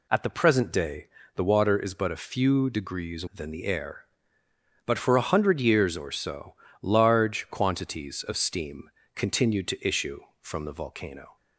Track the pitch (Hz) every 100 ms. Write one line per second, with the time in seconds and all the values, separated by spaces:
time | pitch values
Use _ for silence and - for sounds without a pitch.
0 | _ 113 107 - 170 131 101 95 80 73
1 | - - - - 92 104 104 101 95 90
2 | 92 - - 127 131 135 135 113 95 92
3 | 85 82 87 - 78 80 101 87 71 -
4 | _ _ _ _ _ _ _ _ - 117
5 | - 127 117 202 202 160 120 107 95 82
6 | 69 - 87 73 - _ - _ 92 110
7 | 113 117 110 104 - - 95 90 80 80
8 | 71 - - - - 90 73 69 - _
9 | _ - 104 - 120 101 90 95 98 -
10 | 71 71 - _ - 80 76 73 71 -
11 | 73 69 67 _ _